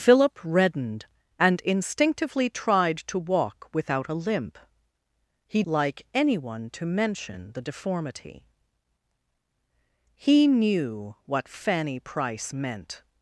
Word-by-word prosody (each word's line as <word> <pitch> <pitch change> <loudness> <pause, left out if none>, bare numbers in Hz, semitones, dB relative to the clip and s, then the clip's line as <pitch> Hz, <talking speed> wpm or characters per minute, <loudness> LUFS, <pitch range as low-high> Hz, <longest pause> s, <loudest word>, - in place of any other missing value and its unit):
Philip 265 +3 +7
reddened 160 - +1 0.3
and 180 +1 +5
instinctively 265 - +1
tried 185 -8 +2
to 190 - -3
walk 180 0 -2
without 140 -3 -2
a 155 - -3
limp. 200 +6 -3 0.9
He 215 - +1
like 150 -4 -1
anyone 140 - 0
to 170 - -8
mention 175 - -3
the 130 - -7
deformity. 150 +1 -7 1.7
He 295 +1 +6
knew 160 - +1
what 135 -1 -2
Fanny 160 -10 -2
Price 125 -2 -5
meant. 125 - -8
165 Hz, 105 wpm, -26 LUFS, 135-215 Hz, 1.7 s, Philip